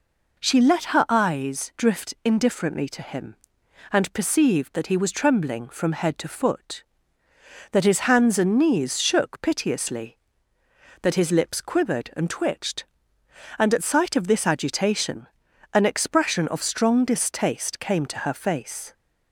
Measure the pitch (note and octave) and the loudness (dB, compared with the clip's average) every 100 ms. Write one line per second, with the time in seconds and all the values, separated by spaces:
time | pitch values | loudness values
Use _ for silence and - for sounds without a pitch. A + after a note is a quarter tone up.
0 | _ _ _ _ - C4 B3 E4+ - D4 | _ _ _ _ 2 4 6 4 2 0
1 | - A3+ G3 C#3+ C3+ C#3 - - A#3 F#3 | 2 2 2 0 -4 -6 -10 0 0 0
2 | - - A#3 A3 B3 - D#3+ - C#3+ - | -8 -4 0 2 2 0 -4 -4 -6 -8
3 | - C3+ - - _ _ _ _ - G3+ | -10 -10 -10 -18 _ _ _ _ -2 0
4 | G3 - - - C#4+ E3 C3 - D#3+ F#3 | 0 -4 0 4 4 4 0 -6 -2 0
5 | F#3+ - D4 B3 D3 A#2 A#2+ - E3 D#3+ | 0 0 2 2 0 -6 -8 -4 -2 0
6 | E3+ - - - A#3+ - _ - _ _ | -2 -4 -12 -2 -2 -2 _ -18 _ _
7 | _ _ _ _ - - - G3+ F#3+ F#3+ | _ _ _ _ -20 -20 -2 2 4 2
8 | - B3 A#3+ G3+ F#3 A3 D#4+ G3 B2+ - | 4 4 4 4 2 4 4 2 0 -2
9 | - F4+ - - - - - A#2+ - A#2+ | 0 0 -2 -4 -4 -2 -4 -4 -6 -8
10 | A2+ _ _ _ _ _ _ _ - - | -10 _ _ _ _ _ _ _ -20 -4
11 | F#3 F#3 E3 E3+ - - - F4 C4 B2+ | 0 2 2 2 0 -6 -2 0 0 -2
12 | - - E3+ - E4+ - - - - _ | -4 -4 -4 -2 -4 -4 -8 -10 -14 _
13 | _ _ _ - - - A3 A3+ - D4 | _ _ _ -20 -18 -2 0 2 2 0
14 | F4 C4 F3 - F3+ D3+ C#3+ - G3+ G#3 | 2 -2 0 2 2 0 -4 -2 0 0
15 | - A2 C3 _ _ _ _ G#3 G3+ - | -4 -8 -14 _ _ _ _ 2 2 0
16 | - D#4+ D#4 - D#3+ D#3+ - - A3+ A#3+ | 0 0 0 -2 -2 -4 -6 0 2 2
17 | B3+ A#3+ - - F3+ A2+ - - - F#3 | 2 0 -2 -2 -2 -2 -8 -10 -4 -2
18 | C#3+ - D3 C#3 G3+ D3+ - - - _ | -2 -6 -6 -4 -4 -4 -6 -14 -14 _
19 | _ _ _ | _ _ _